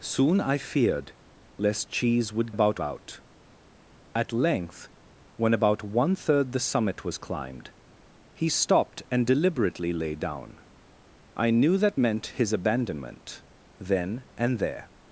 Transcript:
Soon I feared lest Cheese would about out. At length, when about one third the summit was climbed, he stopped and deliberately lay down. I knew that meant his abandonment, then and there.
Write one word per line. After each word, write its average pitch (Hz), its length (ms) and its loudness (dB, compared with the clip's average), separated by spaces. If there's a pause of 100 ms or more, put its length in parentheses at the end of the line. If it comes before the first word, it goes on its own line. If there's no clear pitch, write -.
Soon 165 400 2
I 139 160 2
feared 92 560 0 (480)
lest 104 280 0
Cheese 117 440 0
would 113 200 -2
about 104 300 2
out. 71 420 -8 (920)
At 117 160 0
length, 117 580 -2 (460)
when 113 180 4
about 107 300 2
one 123 320 0
third 143 340 2
the 123 80 -2
summit 110 460 -2
was 85 120 -4
climbed, 65 540 -10 (640)
he 165 140 -2
stopped - 640 0
and 123 120 2
deliberately 123 680 2
lay 80 240 -2
down. 73 460 -8 (720)
I 117 160 2
knew 147 260 4
that 202 220 2
meant 110 300 0 (100)
his 110 160 2
abandonment, 95 880 -4 (340)
then 95 460 -2 (140)
and 120 220 0
there. 69 300 -4 (220)